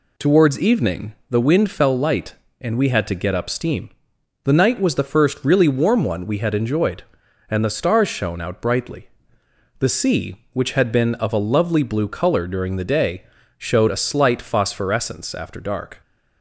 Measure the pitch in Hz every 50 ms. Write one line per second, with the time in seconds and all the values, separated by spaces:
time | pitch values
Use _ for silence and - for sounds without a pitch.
0 | _ _ _ _ - 147 147 156 160 151 135 123 165 214 240 214 139 95 87 -
1 | - 107 - _ _ _ 123 120 120 139 170 196 214 185 - - 147 135 131 123
2 | 131 160 143 92 - - - _ _ _ _ _ - 120 110 120 139 131 127 110
3 | 104 - 101 87 - 101 92 90 - - - - - 165 143 92 104 - _ _
4 | _ _ _ _ _ _ _ _ _ 139 139 160 185 226 254 233 196 175 139 -
5 | 135 - - 156 151 139 - - - 131 170 202 180 151 135 131 147 202 247 233
6 | 143 98 85 87 92 104 107 101 117 107 104 104 113 113 139 165 165 101 87 -
7 | - _ _ _ _ _ _ _ _ _ 107 107 110 107 - - - 170 208 226
8 | 214 - - - - 87 85 85 85 87 90 _ - 120 123 131 127 - - -
9 | - _ _ _ _ _ _ _ _ _ _ _ _ _ _ - 135 131 - -
10 | - 269 226 110 95 98 98 _ _ _ _ 127 127 - - 139 127 117 110 120
11 | 117 117 117 - 113 110 113 107 101 107 123 151 175 175 165 156 139 110 110 107
12 | 107 101 - - - 185 165 98 87 92 95 95 92 92 95 95 92 90 135 160
13 | 135 90 87 92 _ _ _ _ _ _ _ _ - - - 113 110 107 92 -
14 | - - - 143 143 127 123 117 - - - 107 98 - - - 101 92 104 120
15 | - - - 82 - - - - 82 - - 90 95 101 101 85 - - - -
16 | _ _ _ _ _ _ _ _